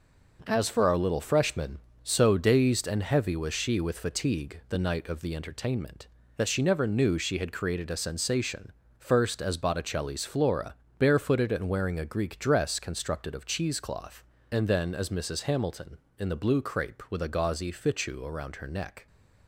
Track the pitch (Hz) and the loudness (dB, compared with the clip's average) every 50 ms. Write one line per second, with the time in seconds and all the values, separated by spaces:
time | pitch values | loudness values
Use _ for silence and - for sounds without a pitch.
0 | _ _ _ - _ _ _ - - - - 113 110 - - 120 104 92 87 87 | _ _ _ -20 _ _ _ -16 -4 0 2 2 2 2 2 4 6 6 6 4
1 | 90 92 85 71 - - 151 151 147 - - 85 76 67 67 67 - _ - - | 4 2 0 0 0 2 2 4 4 2 -2 -4 -4 -4 -8 -12 -16 _ -20 -14
2 | - - - - 123 113 101 90 82 107 123 131 127 127 120 - - 87 104 104 | -6 -4 4 6 6 6 6 6 6 6 6 6 6 4 2 2 0 -2 -2 -2
3 | 98 - 139 147 110 - 85 80 78 78 - - - - 120 95 82 85 82 - | 0 2 2 2 2 2 -2 -2 -2 -4 -4 -2 -2 0 0 0 0 -2 -4 -4
4 | - 87 - - - 143 110 80 71 69 - - - - 92 90 90 90 87 82 | -6 -4 -4 -2 0 0 0 0 -4 -8 -12 -16 -8 -4 -2 0 0 0 0 -2
5 | - - 85 78 87 87 80 80 80 80 78 - - 120 131 113 76 - - - | -2 -6 -8 -6 -4 -6 -6 -6 -8 -8 -10 -6 -4 -2 -2 -2 -4 -8 -12 -18
6 | - - _ _ _ _ - - 110 - - - 131 175 190 151 131 107 104 117 | -20 -20 _ _ _ _ -4 -2 -2 0 2 2 4 2 4 4 2 2 4 4
7 | 135 107 87 85 - - 95 87 92 87 - - 101 90 90 87 85 80 85 82 | 4 4 4 2 0 -2 -2 -2 -4 -4 -4 -4 -2 -2 -2 -2 -2 -4 -4 -4
8 | - 85 82 87 - - 127 131 117 - - - 101 - - _ _ _ _ _ | -4 -6 -4 -4 -2 0 0 0 0 -2 -6 -8 -12 -18 -20 _ _ _ _ _
9 | - - 127 120 120 107 - - - 92 90 80 - 87 87 85 76 - - 80 | 0 4 4 4 4 2 -2 -4 -2 -2 -2 0 0 0 0 0 -4 -4 -4 -4
10 | 73 69 69 - - - - 135 151 131 95 71 57 57 - _ _ _ _ _ | -4 -4 -6 -6 -8 -4 0 0 2 2 2 0 -4 -8 -12 _ _ _ _ _
11 | 131 139 147 147 - - 139 123 123 110 113 90 95 90 95 95 95 92 87 80 | 4 6 6 4 4 2 2 2 2 0 0 -2 0 0 0 0 0 0 0 -2
12 | 80 78 - 107 104 90 - - - 127 143 113 80 - - - - - 82 - | -4 -4 -2 -2 -2 -2 -4 -4 0 2 4 4 2 0 -4 -6 -6 -6 -8 -6
13 | - - 80 - - 87 71 67 - - - - 165 160 143 - - - - - | -4 -4 -4 -4 -4 -8 -8 -8 -6 -6 -4 -2 -2 -2 -2 -4 -6 -6 -8 -8
14 | - - - - - _ _ _ _ _ 117 117 110 101 101 90 85 87 90 - | -10 -12 -18 -20 -20 _ _ _ _ _ 0 0 2 4 2 2 2 -2 -2 -4
15 | 95 - 98 87 - - 85 - - - 143 135 110 90 - - - - 69 - | -4 -2 -2 -4 -4 -4 -6 -4 -2 0 0 0 0 -2 -4 -8 -16 -16 -16 -20
16 | _ _ _ - 101 95 82 76 98 110 139 139 127 - - - 73 - - - | _ _ _ -6 -4 -4 -2 0 2 2 2 2 0 -2 -4 -4 -4 -4 -8 -18
17 | - - 98 85 82 78 - 85 82 82 82 80 90 87 85 - - 151 - - | -10 -8 -4 -4 -4 -2 0 0 0 0 0 -2 -4 -6 -8 -2 -2 -2 -2 -2
18 | - - 65 67 64 76 78 78 71 67 - - - 67 80 98 85 - _ - | -6 -6 -8 -8 -8 -8 -8 -8 -8 -8 -10 -12 -10 -8 -6 -6 -8 -8 _ -20
19 | - _ _ _ _ _ _ _ - | -20 _ _ _ _ _ _ _ -20